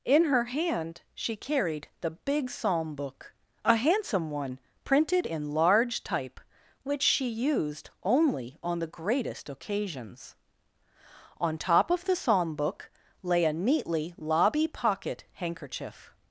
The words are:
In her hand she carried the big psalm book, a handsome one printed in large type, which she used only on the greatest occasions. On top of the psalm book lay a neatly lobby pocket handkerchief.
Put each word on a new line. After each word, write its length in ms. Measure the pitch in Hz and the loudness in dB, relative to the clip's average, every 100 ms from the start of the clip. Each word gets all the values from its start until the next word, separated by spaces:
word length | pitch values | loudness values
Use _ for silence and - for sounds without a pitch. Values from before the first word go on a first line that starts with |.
In 200 | - 294 | 4 4
her 200 | 320 262 | 6 2
hand 560 | 233 254 349 208 165 165 _ | 0 -2 0 0 -4 -8 _
she 220 | - - | -8 -6
carried 520 | 220 - 294 180 156 - _ | -6 -2 0 0 -4 -8 _
the 80 | 160 | -6
big 400 | 160 - 240 247 | -4 -2 -2 -2
psalm 460 | - 214 170 160 | -2 -2 0 -2
book, 400 | 143 143 _ - _ _ _ | -4 -8 _ -20 _ _ _
a 120 | 220 | 0
handsome 560 | 226 262 415 - 190 160 | 2 4 0 0 -2 -2
one 280 | 147 135 131 _ _ | -4 -6 -8 _ _
printed 440 | - 277 311 359 320 | 0 2 2 0 0
in 260 | 160 147 | -4 -2
large 520 | 151 165 214 247 - | 2 4 4 2 -4
type, 360 | - 170 131 - - _ _ _ | -4 -4 -4 -14 -20 _ _ _
which 180 | 269 285 | -6 0
she 260 | - - 254 | 0 0 -2
used 640 | 226 269 277 151 147 - _ | 0 0 0 -2 -6 -14 _
only 560 | 180 262 320 147 120 135 | 0 4 4 2 -6 -6
on 160 | 175 170 | -4 -2
the 80 | 165 | -4
greatest 600 | 165 170 269 147 113 - | -4 -2 0 -2 -6 -10
occasions. 880 | 135 - 208 202 147 110 120 - _ _ _ _ _ _ _ - - - _ | -10 -4 -4 -4 -6 -10 -14 -20 _ _ _ _ _ _ _ -20 -20 -20 _
On 200 | 165 156 | -2 -2
top 340 | - 175 - | 4 4 4
of 140 | 349 - | 0 0
the 100 | 359 | 0
psalm 400 | - 196 165 151 | 2 2 2 -2
book 340 | 151 - - _ _ _ | -2 -4 -20 _ _ _
lay 220 | 180 175 | 0 2
a 80 | 160 | 2
neatly 640 | 156 208 302 - 165 160 170 | 2 2 0 0 -2 -2 -6
lobby 480 | 156 160 196 294 320 | 0 4 4 2 -2
pocket 580 | - 233 196 156 123 - | 0 0 0 -4 -8 -12
handkerchief. 800 | - 175 170 139 - 123 - - _ _ | -6 -6 -6 -8 -8 -10 -12 -20 _ _